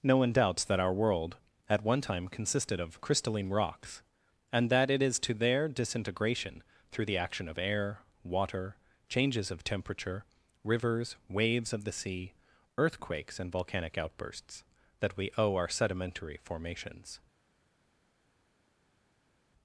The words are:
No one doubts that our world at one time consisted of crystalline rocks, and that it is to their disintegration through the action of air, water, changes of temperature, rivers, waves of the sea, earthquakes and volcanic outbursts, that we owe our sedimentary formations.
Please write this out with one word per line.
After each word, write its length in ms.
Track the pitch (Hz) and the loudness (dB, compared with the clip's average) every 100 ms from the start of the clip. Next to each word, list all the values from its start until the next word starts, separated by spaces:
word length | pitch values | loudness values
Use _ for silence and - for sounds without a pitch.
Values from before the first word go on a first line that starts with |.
No 140 | 139 131 | 6 6
one 160 | 123 | 6
doubts 300 | 120 104 87 | 6 4 2
that 160 | - 95 | 0 2
our 140 | 92 | 4
world 440 | 95 110 90 82 - _ _ _ | 4 2 2 -2 -8 _ _ _
at 140 | 104 | 2
one 180 | 107 131 | 4 0
time 260 | - 90 87 | 0 -4 -4
consisted 520 | - 107 139 - 92 | -6 -2 -2 -2 -4
of 220 | 85 - | -6 -10
crystalline 480 | - 147 - 107 95 | -2 0 0 -4 -2
rocks, 520 | 101 90 - - - _ _ _ _ _ | 0 -2 -4 -16 -18 _ _ _ _ _
and 200 | 120 120 | 0 4
that 180 | 127 135 | 4 4
it 100 | 139 | 2
is 200 | 135 120 | 2 0
to 140 | - | -2
their 320 | 110 117 131 156 | 0 2 2 0
disintegration 960 | 131 117 120 101 90 107 120 - - _ _ _ | -2 -2 -2 -4 -2 0 0 -6 -12 _ _ _
through 140 | - | 4
the 140 | 104 92 | 4 6
action 280 | 87 - 87 | 2 -2 -6
of 120 | 78 | 0
air, 400 | 95 104 101 104 - _ | 2 2 0 -2 -14 _
water, 540 | 87 90 98 95 95 - _ _ _ | -2 0 2 -2 -4 -10 _ _ _
changes 420 | 127 135 120 95 | 2 2 2 -4
of 120 | 87 | -6
temperature, 600 | - 101 - 101 - 95 - _ _ _ | -4 -4 -4 -8 -6 -8 -10 _ _ _
rivers, 540 | 104 117 120 113 120 - - | 0 2 2 0 -4 -10 -4
waves 420 | 95 113 120 113 | 2 4 2 0
of 140 | 110 | -4
the 80 | 104 | -4
sea, 400 | - 98 92 92 _ _ _ _ - | -6 -6 -6 -8 _ _ _ _ 0
earthquakes 600 | 156 - - 78 - - | 0 0 -6 -6 -6 -8
and 120 | 90 | -4
volcanic 440 | 90 87 95 82 | -4 -2 -4 -2
outbursts, 680 | - 80 - - - - - _ _ _ _ | -4 -4 -6 -10 -10 -16 -20 _ _ _ _
that 140 | 101 | -4
we 140 | - 98 - | -2 -4 2
owe 180 | 107 | 2
our 140 | 95 87 | 2 0
sedimentary 720 | - 110 90 92 - 80 73 | 0 0 0 -4 -6 -12 -12
formations. 800 | - 82 85 87 - 90 - - _ _ _ _ _ _ _ _ _ _ _ _ _ _ _ _ _ _ _ _ _ _ _ _ | -10 -8 -6 -8 -10 -14 -18 -20 _ _ _ _ _ _ _ _ _ _ _ _ _ _ _ _ _ _ _ _ _ _ _ _